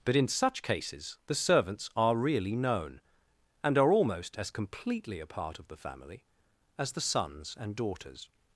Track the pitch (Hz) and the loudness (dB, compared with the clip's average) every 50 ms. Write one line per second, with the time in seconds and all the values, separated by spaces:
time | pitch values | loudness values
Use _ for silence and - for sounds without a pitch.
0 | _ 123 123 143 135 - - - 254 262 - - - - 107 82 - - - 69 | _ 4 4 4 4 4 2 2 2 2 0 -2 -2 -2 -2 -2 -2 -8 -10 -10
1 | - - - _ _ - 151 - - - 180 147 107 90 101 - - - _ 113 | -12 -14 -14 _ _ -4 -4 -2 4 6 6 6 6 2 -6 -8 -10 -4 _ 4
2 | 110 113 117 117 123 151 156 113 92 98 107 123 127 127 117 95 80 69 65 65 | 4 6 6 4 2 2 0 0 0 0 0 0 0 0 0 0 -2 -6 -10 -16
3 | _ _ _ _ _ _ _ _ _ _ _ _ - 147 139 139 135 151 190 220 | _ _ _ _ _ _ _ _ _ _ _ _ 0 4 6 6 6 6 6 4
4 | 190 117 87 85 87 - - - 101 - - - 104 98 - - - 240 240 220 | 4 2 0 -2 -6 -10 -6 -6 -8 -6 -4 -6 -6 -6 -8 -8 -4 -4 -4 -4
5 | - 117 98 82 78 - - 98 85 78 78 - 80 - 78 - - 71 65 65 | -4 -8 -8 -8 -8 -8 -6 -6 -6 -6 -8 -10 -14 -16 -18 -10 -10 -10 -10 -10
6 | 67 71 90 - _ _ _ _ _ _ _ _ _ _ _ - 143 135 - 165 | -14 -16 -16 -16 _ _ _ _ _ _ _ _ _ _ _ -4 -4 -4 -4 -4
7 | - - - 127 92 73 71 73 76 - - - 107 104 104 117 120 104 92 - | -2 0 0 0 0 0 -6 -12 -12 -12 -10 -8 -8 -6 -4 -2 -4 -4 -4 -6
8 | - 67 65 - - _ _ _ _ _ _ | -10 -16 -16 -16 -18 _ _ _ _ _ _